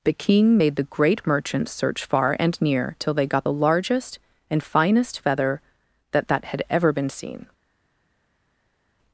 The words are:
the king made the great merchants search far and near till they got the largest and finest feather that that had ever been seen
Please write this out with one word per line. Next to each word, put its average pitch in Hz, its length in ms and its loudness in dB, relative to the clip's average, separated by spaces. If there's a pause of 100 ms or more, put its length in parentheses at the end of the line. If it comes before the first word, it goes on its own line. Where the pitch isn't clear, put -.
the 160 100 0
king 214 440 4
made 151 220 2
the 139 120 -4
great 160 380 0
merchants 139 440 -2
search - 340 -4
far 135 340 0
and 170 220 0
near 139 380 0
till 156 140 -4
they 143 120 0
got 135 180 -2
the 139 120 -2
largest 165 640 -2 (320)
and 156 120 -2
finest 208 600 0
feather 139 400 -2 (500)
that 147 160 0
that 139 180 0
had - 240 -2
ever 170 220 2
been 139 180 -4
seen - 380 -12 (1700)